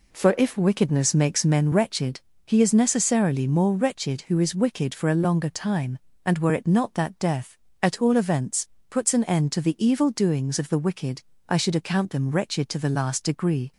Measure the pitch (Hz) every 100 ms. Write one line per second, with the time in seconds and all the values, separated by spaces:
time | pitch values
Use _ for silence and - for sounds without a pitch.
0 | _ - 185 190 254 - 180 202 156 143
1 | 135 151 147 - 160 151 151 180 220 -
2 | 131 131 _ _ - 220 226 220 247 240
3 | - 226 190 135 131 156 196 196 262 -
4 | 143 135 - 170 170 180 247 - 139 -
5 | 160 160 175 170 156 - 208 196 131 127
6 | - _ - 170 160 156 - 202 254 -
7 | 160 - 175 139 - _ _ _ 185 -
8 | 240 240 180 151 127 - - - _ 262
9 | 240 247 214 170 147 - 160 - 226 254
10 | 294 - 190 147 135 139 147 156 170 -
11 | 135 131 _ - - 175 - 165 - 185
12 | 190 139 135 165 208 - 143 151 147 139
13 | 131 131 - 151 180 147 127